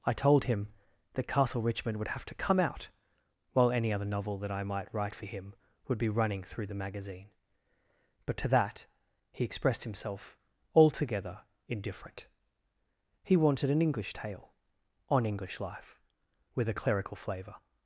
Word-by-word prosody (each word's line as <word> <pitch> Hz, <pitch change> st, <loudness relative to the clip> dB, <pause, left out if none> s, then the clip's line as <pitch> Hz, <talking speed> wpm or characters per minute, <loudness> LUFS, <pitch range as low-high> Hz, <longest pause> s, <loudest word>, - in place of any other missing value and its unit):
I -, -, +2 dB
told 140 Hz, -1 st, +6 dB
him 105 Hz, -5 st, -1 dB, 0.4 s
that -, -, -3 dB
Castle 130 Hz, -3 st, +3 dB
Richmond 115 Hz, -1 st, -1 dB
would 110 Hz, -, -4 dB
have -, -, -5 dB
to -, -, -11 dB
"come 190 Hz, -1 st, +3 dB
out" 175 Hz, -4 st, 0 dB, 0.6 s
while 125 Hz, -1 st, +7 dB
any 115 Hz, -3 st, +1 dB
other 100 Hz, 0 st, -2 dB
novel 100 Hz, 0 st, -3 dB
that 100 Hz, 0 st, -5 dB
I 100 Hz, 0 st, -2 dB
might 100 Hz, -1 st, -4 dB
write 105 Hz, -1 st, -2 dB
for 105 Hz, -, -10 dB
him 100 Hz, -1 st, -9 dB, 0.3 s
would 130 Hz, -5 st, -1 dB
be 115 Hz, -1 st, +1 dB
running 105 Hz, -3 st, 0 dB
through 105 Hz, +3 st, -7 dB
the 100 Hz, -1 st, -6 dB
magazine; 100 Hz, 0 st, -8 dB, 1.0 s
but -, -, -2 dB
to -, -, 0 dB
that -, -, +2 dB, 0.4 s
he -, -, -3 dB
expressed -, -, 0 dB
himself 100 Hz, -2 st, -6 dB, 0.3 s
altogether 115 Hz, -, +5 dB, 0.3 s
indifferent. 110 Hz, -5 st, -8 dB, 1.0 s
He 185 Hz, -, +6 dB
wanted 145 Hz, -4 st, +4 dB
an 150 Hz, +4 st, +4 dB
English 140 Hz, -, 0 dB
tale, -, -, -10 dB, 0.5 s
on 130 Hz, -5 st, +4 dB
English 100 Hz, -3 st, -5 dB
life, -, -, -10 dB, 0.5 s
with 120 Hz, -, 0 dB
a 115 Hz, -, 0 dB
clerical 100 Hz, -2 st, -1 dB
flavour. 95 Hz, -1 st, -8 dB
105 Hz, 160 wpm, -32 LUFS, 100-125 Hz, 1.0 s, while